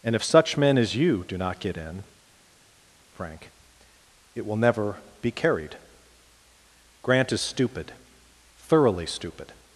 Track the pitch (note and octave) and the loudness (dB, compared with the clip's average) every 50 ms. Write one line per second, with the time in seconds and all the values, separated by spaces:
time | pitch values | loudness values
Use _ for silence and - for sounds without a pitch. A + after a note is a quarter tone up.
0 | - A#2 A2+ A2 - - - E3 D#3+ - - D3 C#3+ C#3+ C#3 B2+ A2+ F#2 F2+ A#2 | -2 0 -2 0 0 6 6 6 6 6 0 2 4 4 4 4 2 2 0 0
1 | D#3 F3+ A#2 F#2 F2+ - F#2+ F2+ F#2 F#2 F2+ - - G2 E2+ F2 D#2+ D#2+ E2 F#2+ | 0 0 0 -2 -4 -8 -6 -4 -4 -4 -6 -4 -6 -6 -6 -6 -10 -12 -12 -14
2 | G2+ - - _ _ _ _ _ _ _ _ _ _ _ _ _ _ _ _ _ | -16 -18 -20 _ _ _ _ _ _ _ _ _ _ _ _ _ _ _ _ _
3 | _ _ _ - F#2+ D#2+ D#2 D2+ - - _ _ - - _ _ - _ _ _ | _ _ _ -14 -14 -14 -14 -18 -20 -20 _ _ -20 -20 _ _ -20 _ _ _
4 | _ _ _ _ _ _ _ A#2+ A2 G#2 G#2+ A2 A#2 A#2+ A2+ A2 G#2 G#2 F#2+ - | _ _ _ _ _ _ _ -10 -6 -4 -2 2 4 2 2 2 -4 -4 -6 -10
5 | - - - - - A#2+ - - - E3 C3+ E2+ D2+ D2+ - - - - - - | -16 -20 -16 -6 -6 -4 -4 0 0 0 0 0 -4 -10 -16 -20 -20 -20 -20 -20
6 | _ - - _ _ _ _ _ _ _ _ _ _ _ _ _ _ _ _ _ | _ -20 -20 _ _ _ _ _ _ _ _ _ _ _ _ _ _ _ _ _
7 | - B2 B2+ C3 C3 - A#2 G2+ - - - - B2+ A#2 - F2+ - - - - | -2 0 2 2 2 0 -2 -4 -4 -6 -2 -2 -4 -2 -4 -10 -12 -12 -18 -20
8 | - - _ - _ _ _ _ _ _ _ - - - E3 D#3+ C#3+ A#2 F#2+ F2 | -20 -20 _ -20 _ _ _ _ _ _ _ -20 -2 2 4 4 4 4 2 0
9 | E2+ - - - - E2+ - - C#2 - - - _ _ _ | -6 -8 -10 -10 -12 -12 -12 -14 -20 -20 -20 -20 _ _ _